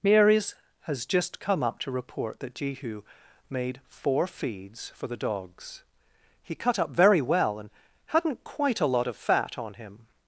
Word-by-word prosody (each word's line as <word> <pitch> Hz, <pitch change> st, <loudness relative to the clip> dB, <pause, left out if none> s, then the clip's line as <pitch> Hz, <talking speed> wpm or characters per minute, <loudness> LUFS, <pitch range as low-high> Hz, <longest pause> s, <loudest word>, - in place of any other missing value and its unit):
Meares 210 Hz, +1 st, +6 dB, 0.3 s
has 140 Hz, -8 st, -3 dB
just 180 Hz, -1 st, 0 dB
come 200 Hz, -2 st, 0 dB
up 120 Hz, -1 st, -1 dB
to 135 Hz, -, -4 dB
report 125 Hz, -3 st, -5 dB
that 125 Hz, -3 st, -9 dB
Jehu 130 Hz, -7 st, -5 dB, 0.5 s
made 125 Hz, 0 st, -4 dB
four 140 Hz, +5 st, 0 dB
feeds 105 Hz, -, -8 dB
for -, -, -6 dB
the 120 Hz, -1 st, -6 dB
dogs. 95 Hz, -4 st, -6 dB, 0.6 s
He 165 Hz, -, -7 dB
cut 245 Hz, +5 st, 0 dB
up -, -, 0 dB
very 185 Hz, -1 st, +7 dB
well 105 Hz, -4 st, +2 dB
and 105 Hz, 0 st, -12 dB, 0.4 s
hadn't 320 Hz, -4 st, +1 dB
quite 280 Hz, -9 st, -1 dB
a 150 Hz, -, +5 dB
lot 125 Hz, -2 st, +1 dB
of 120 Hz, -, -4 dB
fat -, -, +1 dB
on 110 Hz, -4 st, -7 dB
him. 105 Hz, -1 st, -14 dB
130 Hz, 170 wpm, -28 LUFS, 115-185 Hz, 0.6 s, very